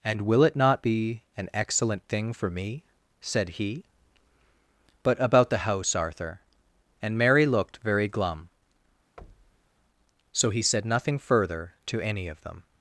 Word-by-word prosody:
"And 110 -1 -2
will 115 +7 +5
it 160 - +4
not 135 0 +4
be 110 0 -2
an 100 -3 -8
excellent 105 0 -1
thing 110 +1 -3
for 105 -4 -4
me?" 100 - -8 0.3
said - - -2
he. 100 +5 -6 1.2
"But 125 -1 +2
about 125 -1 +5
the - - -1
house, 100 -4 0
Arthur!" - - -5 0.6
And 110 +1 -4
Mary 130 +6 +6
looked 130 - -1
very 105 -1 0
glum. 90 -6 -5 1.8
So - - +3
he 115 +1 -2
said 110 -1 +2
nothing 120 +6 0
further 95 -10 0
to 115 - -3
any 105 -4 -4
of 80 -2 -12
them. - - -15
110 Hz, 145 wpm, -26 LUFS, 100-120 Hz, 1.8 s, Mary